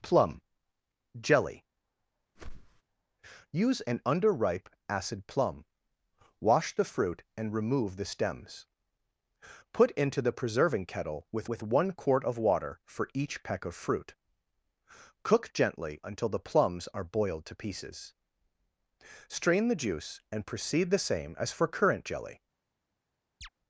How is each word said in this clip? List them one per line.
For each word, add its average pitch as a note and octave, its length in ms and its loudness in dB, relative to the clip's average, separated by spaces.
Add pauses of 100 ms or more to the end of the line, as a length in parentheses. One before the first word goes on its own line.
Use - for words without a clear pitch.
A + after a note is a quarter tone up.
PLUM C3 400 4 (760)
JELLY. A#2 440 2 (1900)
Use A3+ 300 2
an A#2+ 240 -2
underripe C3 640 2 (200)
acid G2+ 380 -4
plum. E2+ 380 -2 (760)
Wash B2 340 4
the G3+ 120 0
fruit F2+ 400 -2 (100)
and A2 180 -4
remove A2 440 0
the G2 80 -4
stems. - 640 -6 (1040)
Put A#3+ 240 6
into C#3 240 2
the A#2+ 100 2
preserving A#2+ 540 0
kettle D#2 480 -6
with A2 160 -4
with A2+ 160 -4
one D3 320 2
quart C3+ 320 2
of A#2+ 100 -2
water F2 480 2
for - 300 -4
each C#3+ 280 -4
peck - 220 -6
of F2 100 -6
fruit. - 420 -4 (1080)
Cook - 300 2
gently D#2+ 480 -2
until G#2 260 -4
the G2+ 140 -2
plums F2+ 460 2
are G2+ 160 -8
boiled F2+ 420 -2
to - 100 -14
pieces. - 580 -10 (1120)
Strain G3 400 2
the A#3 100 0
juice F#2 440 -4 (100)
and G#2+ 120 -4
proceed E3 460 -2
the F#3+ 80 4
same E2 400 -4
as A#2+ 140 -2
for E3 160 0
currant D3+ 360 0
jelly. - 380 -8 (1300)